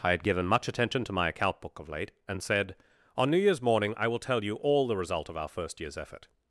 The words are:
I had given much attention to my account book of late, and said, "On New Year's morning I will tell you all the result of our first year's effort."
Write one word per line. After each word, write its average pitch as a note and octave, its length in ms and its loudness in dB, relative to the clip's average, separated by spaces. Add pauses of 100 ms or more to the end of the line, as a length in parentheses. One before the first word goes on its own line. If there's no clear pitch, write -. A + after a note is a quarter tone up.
I F2+ 80 4
had E2+ 120 2
given F2+ 240 2
much A2 200 2
attention A#2+ 380 -2
to G2+ 80 -6
my F2+ 160 2
account F#2+ 320 -2
book - 180 -14
of D2+ 80 -14
late, D#2+ 240 -8 (160)
and F#2+ 140 -6
said, G2+ 340 0 (400)
"On C3 140 4
New D#3+ 80 4
Year's F#3+ 240 4
morning A2 360 4
I A2 100 0
will A#2 120 0
tell A#2+ 240 0
you G#2 120 -2
all C#3+ 320 2
the A2+ 100 0
result F2 320 -2
of E2 80 -8
our D#2 100 -4
first E2 320 -8
year's D2+ 180 -8
effort." - 300 -12 (240)